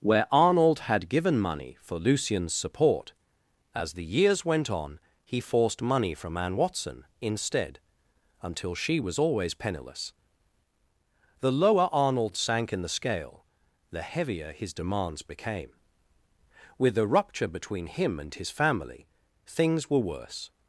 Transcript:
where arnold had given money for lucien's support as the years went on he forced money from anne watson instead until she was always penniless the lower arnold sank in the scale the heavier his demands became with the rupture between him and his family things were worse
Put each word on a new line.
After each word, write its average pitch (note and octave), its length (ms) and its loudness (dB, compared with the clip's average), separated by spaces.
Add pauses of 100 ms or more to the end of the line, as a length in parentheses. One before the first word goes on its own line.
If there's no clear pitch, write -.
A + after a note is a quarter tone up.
where G#2+ 280 6
arnold E3 480 6
had G2 300 0
given E3 300 2
money D2 400 -4
for F2 200 -8
lucien's G2+ 560 0
support - 580 0 (640)
as E2 180 -4
the F2 100 -10
years F3 400 2
went D#3+ 280 0
on D2+ 280 -6 (240)
he - 160 -4
forced A#2 400 2
money A2+ 360 0
from E2 220 -8
anne F2+ 200 -2
watson G2+ 480 -4 (160)
instead G#2+ 600 -4 (640)
until F2 320 -6
she D#3+ 280 -2
was F2+ 180 -4
always G#2+ 340 0
penniless C#2 600 -8 (1300)
the C3 100 2
lower F3+ 400 4
arnold C3 460 2
sank A2+ 340 0
in F#2+ 100 -2
the F2 60 -6
scale E2+ 560 -4 (480)
the E2 100 -6
heavier E2 520 -6
his G2+ 180 -8
demands F2 500 -4
became F#2 500 -10 (1040)
with B2+ 180 4
the G#2+ 120 4
rupture A#2 400 2
between E2+ 400 -8
him C3+ 320 -2
and D2+ 140 -10
his - 160 -10
family F2+ 600 -2 (360)
things D#3+ 440 0
were C#3+ 100 4
worse D2 500 -6 (180)